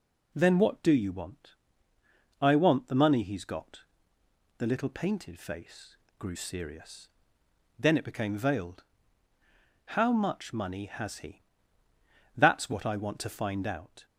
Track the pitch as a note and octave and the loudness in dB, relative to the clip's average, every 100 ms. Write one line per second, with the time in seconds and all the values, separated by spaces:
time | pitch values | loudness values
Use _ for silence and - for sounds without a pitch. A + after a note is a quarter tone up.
0 | _ _ _ D3 F3+ F3+ G#3+ - E3 C#3+ | _ _ _ 2 4 4 2 2 2 2
1 | G2 F#2 F2 - - _ _ _ _ _ | 2 -6 -12 -14 -20 _ _ _ _ _
2 | _ _ _ _ C#3+ D3 F3+ C3 - C3 | _ _ _ _ 4 6 6 4 2 4
3 | D#3 C3 F#2 G2 - E2 - - _ _ | 4 4 0 -8 -6 -10 -10 -20 _ _
4 | _ _ _ _ _ _ A#2 B2+ C3+ - | _ _ _ _ _ _ -2 -2 -4 -4
5 | F3 G#3 - E2+ - E2 - - - _ | -4 -4 -8 -16 -10 -10 -12 -20 -20 _
6 | _ _ G2 F2 - F2+ D#2 D#2 - - | _ _ -10 -8 -8 -8 -10 -12 -18 -20
7 | - _ _ _ _ _ _ - D3+ D3+ | -20 _ _ _ _ _ _ -2 2 2
8 | A2+ - G#2+ G#2 C3+ C3+ F2 F#2 _ _ | -2 -6 -6 -2 -2 -2 -6 -14 _ _
9 | _ _ _ _ _ _ _ _ - - | _ _ _ _ _ _ _ _ -6 0
10 | A#3 A#3 G3+ - - A2+ F#2+ F#2+ G2+ - | 2 2 0 -4 -8 -6 -6 -8 -10 -8
11 | G#2 - D2+ - _ _ _ _ _ _ | -10 -10 -16 -18 _ _ _ _ _ _
12 | _ _ _ - D#3 - - G#2 A#2 G#2 | _ _ _ 4 4 4 -6 -6 -4 -4
13 | G#2 - A2 - G#2 G2 G2+ E2 - - | -6 -8 -10 -6 -6 -4 -6 -8 -14 -20
14 | _ | _